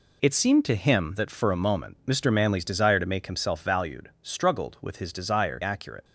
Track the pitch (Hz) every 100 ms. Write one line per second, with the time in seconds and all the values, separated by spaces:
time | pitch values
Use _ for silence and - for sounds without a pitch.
0 | _ _ 139 - 247 294 285 107 - 110
1 | 80 98 104 - 107 90 101 95 - -
2 | - 131 131 107 107 98 85 95 107 98
3 | 87 95 - 90 - 82 - 92 87 65
4 | - _ - - 180 135 64 - - -
5 | 87 - 90 107 92 60 95 104 - 53
6 | _